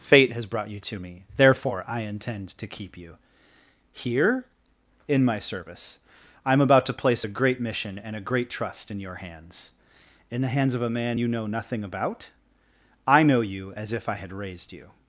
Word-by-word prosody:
"Fate 135 -4 +8
has 115 0 -6
brought 105 +2 -5
you 105 - -10
to 100 +1 -7
me; 90 0 -14 0.2
therefore, 135 -1 +5
I 115 0 -4
intend 105 -2 -8
to 110 - -9
keep 100 -4 -13
you." 85 -2 -17 0.8
"Here?" 220 - +1 0.6
"In 140 -2 +4
my 120 -4 +2
service. - - -8 0.4
I 130 - +3
am 135 - +6
about 135 -1 +7
to - - -1
place 125 -4 +1
a 110 - -3
great 125 +5 +1
mission 110 -4 -5
and 110 +1 -10
a 110 - -8
great 125 +3 -1
trust 115 - -6
in 100 - -7
your 90 -1 -10
hands." 85 -1 -13 0.6
"In 120 +2 -4
the 130 0 -1
hands 135 -2 +2
of 125 -1 -2
a 120 - 0
man 120 0 -2
you 120 0 0
know 115 -2 -3
nothing 110 0 -5
about?" 95 - -6 0.8
"I 150 - +9
know 135 -6 +6
you 95 -2 -7
as 105 +1 -8
if 115 -4 -5
I - - -1
had 95 -1 -12
raised 95 -3 -10
you." - - -18
115 Hz, 200 wpm, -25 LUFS, 100-125 Hz, 0.8 s, I